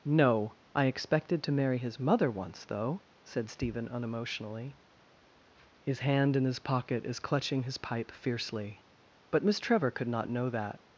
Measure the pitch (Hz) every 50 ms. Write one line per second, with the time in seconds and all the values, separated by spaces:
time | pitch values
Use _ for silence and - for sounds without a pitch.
0 | _ 147 151 160 143 127 117 110 104 110 - _ - - _ 143 139 131 131 -
1 | - - 156 156 - - 175 156 - - 143 139 135 131 127 123 123 120 110 -
2 | 127 147 208 233 160 131 107 95 92 82 - - - - - 104 110 127 165 202
3 | - _ _ _ _ - - 123 113 110 - - 131 117 107 117 117 117 120 120
4 | 120 113 117 117 117 117 - - 113 107 107 113 120 139 139 - - _ _ _
5 | _ _ - - _ _ _ _ _ _ - - - _ _ _ - 143 135 -
6 | 127 139 139 139 139 143 135 135 131 127 123 - - - 135 123 - - 135 113
7 | - 127 123 - - - 151 143 - - 143 135 123 131 127 - - - 120 117
8 | 113 - - - - 131 120 113 - - - 107 104 101 104 - - - - _
9 | - _ _ _ _ _ - 156 151 208 208 - - - 233 214 156 123 - -
10 | 127 120 120 113 110 - 120 123 123 127 117 113 104 101 104 - - - -